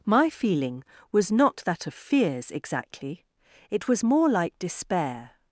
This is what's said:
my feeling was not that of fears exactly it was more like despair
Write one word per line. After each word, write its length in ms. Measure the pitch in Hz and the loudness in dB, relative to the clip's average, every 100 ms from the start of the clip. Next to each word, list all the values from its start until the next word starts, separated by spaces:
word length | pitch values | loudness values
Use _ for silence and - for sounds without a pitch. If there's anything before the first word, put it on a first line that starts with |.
my 240 | - 226 320 | 4 2 2
feeling 540 | - 226 156 131 123 - - _ | 0 0 0 -2 -6 -14 -20 _
was 200 | 208 196 | 0 2
not 320 | 220 285 - | 2 2 0
that 220 | - 170 - | -6 -6 -8
of 60 | |
fears 580 | - - 285 190 127 - | -12 -2 0 2 -2 -8
exactly 760 | 143 - 135 - - 135 165 _ _ _ _ _ | -10 -6 -8 -8 -14 -12 -12 _ _ _ _ _
it 180 | 208 - | -4 0
was 180 | 240 | 0
more 260 | 226 294 320 | 2 4 4
like 280 | 208 170 _ | 2 -2 _
despair 720 | 175 - - 185 143 120 120 _ _ | -10 -10 -4 -2 -2 -6 -14 _ _